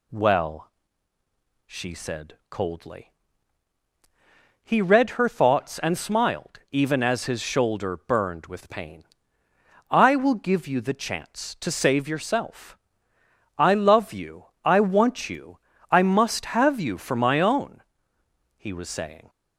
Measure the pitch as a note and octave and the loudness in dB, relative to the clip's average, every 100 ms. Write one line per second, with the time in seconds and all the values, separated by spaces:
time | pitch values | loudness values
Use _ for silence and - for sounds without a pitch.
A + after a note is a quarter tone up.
0 | _ G#2+ G#2 F#2 D#2+ D#2 - _ _ _ | _ 0 4 4 0 -10 -20 _ _ _
1 | _ _ _ _ _ _ _ - F2+ E2 | _ _ _ _ _ _ _ -14 -12 -10
2 | - D#2+ D2+ - _ - F2+ E2 E2 F2 | -10 -10 -12 -20 _ -6 -4 -6 -14 -20
3 | - _ _ _ _ _ _ _ _ _ | -20 _ _ _ _ _ _ _ _ _
4 | _ _ _ _ _ _ _ A3+ F3+ G#3+ | _ _ _ _ _ _ _ -2 4 4
5 | B3 - A#3+ - B2+ C3+ - - D#3 F3+ | 4 0 -4 2 2 2 -2 -6 -4 -2
6 | - G#3+ A#3 E2 - - _ C#3 C3+ C#3 | -2 0 0 -4 -12 -20 _ -2 0 2
7 | B2 B2+ - A#2+ - C#3+ A#2 G#2+ G2 F2+ | 0 0 -4 -6 -2 0 0 -2 -6 -8
8 | - A#2 F#2+ E2 D#2 F2+ - - D#2+ D#2+ | -2 -2 -2 -8 -12 -16 -12 -14 -14 -16
9 | _ _ _ _ _ _ _ _ _ D#3 | _ _ _ _ _ _ _ _ _ 4
10 | A#3+ C#4 C4+ G#3+ F3+ F#3 D3 C3 A2+ C3+ | 4 4 0 -2 -2 -2 -2 -6 -4 -8
11 | - F2+ - - - - - - D3 C#3 | -8 -10 -10 -16 -16 -10 -8 0 2 2
12 | C#3 D#3 - A3+ C#3+ - - - _ _ | -2 -10 -4 -4 -4 -16 -20 -20 _ _
13 | _ _ _ _ _ - D#3+ G#3 G3+ A3 | _ _ _ _ _ 0 2 4 6 4
14 | G#3 G2+ D#2 E2 - _ D3 F#3+ G3+ G3 | 2 -12 -12 -16 -20 _ 2 2 4 2
15 | A#3+ - - D#2+ C#2+ F2+ _ _ _ F3 | 2 0 -10 -12 -12 -20 _ _ _ 4
16 | F#3+ F#3+ A3+ - - A3+ C#4+ C4 C#3+ F2 | 4 2 2 -2 -4 0 2 0 -6 -6
17 | - A#2+ B2 C#3+ F#3+ C4+ - - _ _ | -4 0 2 2 2 0 -4 -16 _ _
18 | _ _ _ _ _ _ G#2+ F2 F2 - | _ _ _ _ _ _ -12 -10 -10 -10
19 | D#2 D#2+ - _ _ | -10 -14 -20 _ _